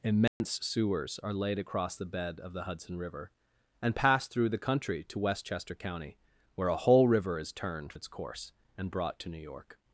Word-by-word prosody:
Immense 110 0 +2
sewers 110 -4 0
are 105 +2 -4
laid 100 +1 -1
across 90 -2 -3
the 100 - -7
bed 85 -1 -5
of 90 -1 -12
the 90 -2 -5
Hudson 90 0 -8
River, 90 -1 -8 0.5
and 120 -1 +2
pass 135 -1 +6
through 120 -3 +2
the 115 - -1
country 135 +6 -1
to - - -8
Westchester 100 -1 -2
County, 85 -4 -8 0.4
where - - 0
a - - +2
whole 125 +1 +9
river 100 -7 +3
is 80 - -6
turned 80 -7 -6
its - - -11
course - - -9 0.3
and 95 0 -4
brought 90 -1 -3
to 90 - -8
New 80 -2 -10
York. 75 - -14
95 Hz, 195 wpm, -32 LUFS, 90-115 Hz, 0.5 s, whole